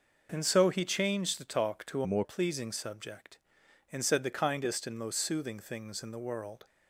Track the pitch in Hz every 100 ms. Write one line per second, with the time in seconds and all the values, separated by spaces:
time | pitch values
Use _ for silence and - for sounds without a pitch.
0 | _ _ - 151 151 190 185 185 180 -
1 | 196 202 175 - 139 131 110 104 - 139
2 | 131 101 101 - 175 139 113 - 110 107
3 | 110 104 - - _ _ _ _ _ 135
4 | 123 143 131 - 151 143 131 - 127 113
5 | 113 - - 160 131 107 - 113 110 101
6 | 113 117 120 117 104 110 - _